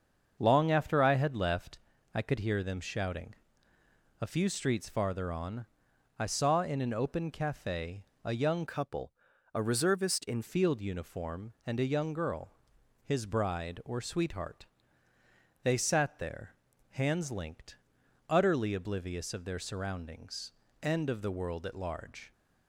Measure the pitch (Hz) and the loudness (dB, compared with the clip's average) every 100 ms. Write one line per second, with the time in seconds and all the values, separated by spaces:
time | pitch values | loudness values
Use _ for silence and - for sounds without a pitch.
0 | _ _ _ _ 110 139 160 156 - 151 | _ _ _ _ 6 8 8 4 4 6
1 | 135 135 147 120 87 87 - - _ _ | 6 6 2 2 2 2 -2 -20 _ _
2 | _ 107 - 123 107 104 92 92 - 110 | _ -6 -2 0 2 0 0 -4 -4 -4
3 | 95 87 90 - _ _ _ _ _ _ | -2 -4 -10 -18 _ _ _ _ _ _
4 | _ _ - 160 190 - 139 113 - - | _ _ -4 0 0 0 0 0 -2 -2
5 | 98 92 90 82 87 113 113 _ _ _ | 0 0 -4 -4 -4 -6 -10 _ _ _
6 | _ - 110 - 143 165 180 139 123 113 | _ -6 -4 2 2 2 2 -2 0 0
7 | 139 170 165 - 151 139 - 87 82 98 | 0 -2 -4 -2 -4 -2 -4 -2 -4 -8
8 | - _ 113 117 143 170 160 - 143 71 | -14 _ -4 0 2 0 -2 -4 -4 -6
9 | 65 _ _ _ _ 113 110 120 170 190 | -8 _ _ _ _ -2 2 2 4 2
10 | 190 - - 120 - 175 185 123 101 90 | 2 -2 -2 -4 -2 2 4 2 -2 -4
11 | 85 95 82 85 110 - - 117 131 147 | -4 -4 -4 -4 -10 -10 -4 0 2 0
12 | 156 151 156 85 - _ _ _ _ _ | 0 -2 -2 -4 -8 _ _ _ _ _
13 | - 139 107 110 101 85 85 87 - 120 | -2 -2 2 2 2 0 -4 -8 -6 -6
14 | - 170 170 98 82 - - _ _ _ | -2 -2 -2 -2 -8 -10 -20 _ _ _
15 | _ _ _ _ _ _ 127 127 - 156 | _ _ _ _ _ _ 0 2 4 2
16 | 147 - 82 - - _ _ _ _ - | 2 -2 -8 -8 -14 _ _ _ _ -2
17 | 139 165 151 104 80 - - - _ _ | 0 0 -2 -6 -6 -10 -20 -20 _ _
18 | _ _ - 165 190 147 107 98 95 98 | _ _ 2 4 6 4 2 0 -2 -4
19 | 90 87 85 101 90 90 - 98 98 92 | -2 -4 -4 -6 -4 -6 -6 -4 -4 -4
20 | 80 82 - - - _ _ _ 156 165 | -8 -12 -12 -10 -10 _ _ _ -2 0
21 | 143 110 101 92 90 85 95 95 90 80 | 0 -2 -2 -2 -2 -2 -6 -6 -6 -6
22 | - - - _ _ _ | -10 -16 -20 _ _ _